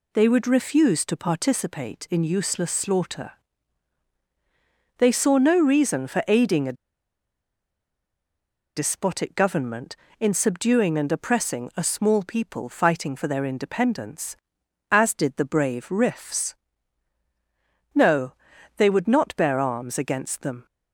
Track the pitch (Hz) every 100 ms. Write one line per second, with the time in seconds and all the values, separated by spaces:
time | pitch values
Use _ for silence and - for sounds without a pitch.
0 | _ - 226 247 240 254 - 294 302 156
1 | - 165 - 160 - 254 175 - 117 -
2 | - 170 160 185 - - 175 - - 185
3 | 170 - - _ _ _ _ _ _ _
4 | _ _ _ _ _ _ _ _ _ _
5 | 247 - 285 277 269 359 285 285 277 135
6 | 131 185 - 220 233 160 131 127 _ _
7 | _ _ _ _ _ _ _ _ _ _
8 | _ _ _ _ _ _ _ - 147 -
9 | 190 - - - 196 165 123 117 - -
10 | _ _ 220 196 220 175 226 240 190 156
11 | 147 160 - 240 - 123 123 - 165 -
12 | 208 214 180 226 220 - 123 - 170 165
13 | 156 131 151 139 139 131 135 - 247 208
14 | 107 147 - - _ _ _ _ _ 208
15 | 226 - 143 - 139 160 139 120 - 190
16 | 233 - - - - - _ _ _ _
17 | _ _ _ _ _ _ _ _ _ 285
18 | 214 147 131 _ _ - - - 208 196
19 | 180 277 - - 156 131 135 117 127 139
20 | 139 131 139 - 143 123 _ _ _